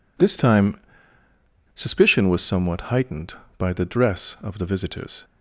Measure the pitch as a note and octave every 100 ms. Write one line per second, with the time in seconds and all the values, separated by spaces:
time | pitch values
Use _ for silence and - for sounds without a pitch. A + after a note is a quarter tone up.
0 | _ - G3 - B2+ G#2 G2+ - _ _
1 | _ _ _ _ _ _ _ - - -
2 | G#3 - F#2+ F2 - F#2+ F2+ E2+ - B2+
3 | B2+ D2+ E2+ - - _ F#2 F2+ F2 A2+
4 | A#2+ F#2 - - G#2 G2 F2+ F#2+ F#2 -
5 | - - - _